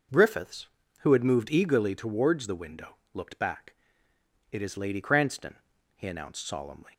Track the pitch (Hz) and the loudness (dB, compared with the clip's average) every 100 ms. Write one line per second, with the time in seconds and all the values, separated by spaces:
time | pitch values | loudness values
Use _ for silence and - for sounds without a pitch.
0 | _ 135 220 - - - - _ _ _ | _ 6 6 4 -10 -16 -20 _ _ _
1 | 151 127 127 127 107 156 190 131 104 98 | 4 6 6 2 4 0 4 2 0 -4
2 | 113 107 139 165 107 87 80 80 - _ | -6 0 0 0 -4 -8 -8 -14 -18 _
3 | _ 92 87 - 95 76 - _ _ _ | _ -12 -12 -6 -6 -6 -16 _ _ _
4 | _ _ _ _ _ 104 98 - 98 101 | _ _ _ _ _ -8 -8 -6 -6 -6
5 | - 143 143 - - - _ _ _ _ | 0 2 2 -4 -14 -16 _ _ _ _
6 | 98 82 73 - - 78 71 69 - | -8 -8 -10 -12 -8 -8 -8 -14 -20